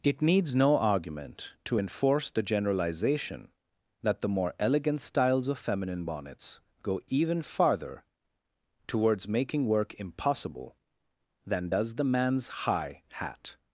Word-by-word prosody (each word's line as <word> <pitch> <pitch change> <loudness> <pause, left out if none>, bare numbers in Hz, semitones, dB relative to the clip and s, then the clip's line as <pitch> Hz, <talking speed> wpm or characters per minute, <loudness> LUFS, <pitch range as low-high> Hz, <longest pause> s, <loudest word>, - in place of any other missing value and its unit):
It 140 -1 +2
needs 165 -3 +4
no 140 +3 +6
argument 85 -9 -2
to 120 - 0
enforce 135 - +1
the 110 - +1
generalization 100 - -1 0.5
that - - 0
the 105 - -1
more 95 -3 0
elegant 150 +1 +1
styles 130 0 +2
of 140 -2 -1
feminine 90 -3 -3
bonnets 75 -5 -6 0.2
go 95 - -2
even 165 +5 +1
farther 155 - 0 0.8
towards 110 -3 +2
making 130 +6 0
work 110 -1 +1
impossible 95 - -3 0.7
than 90 -1 -2
does 115 +4 0
the 145 - 0
man's 130 -1 +2 0.2
high - - -1
hat. - - -8
115 Hz, 125 wpm, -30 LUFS, 95-140 Hz, 0.8 s, no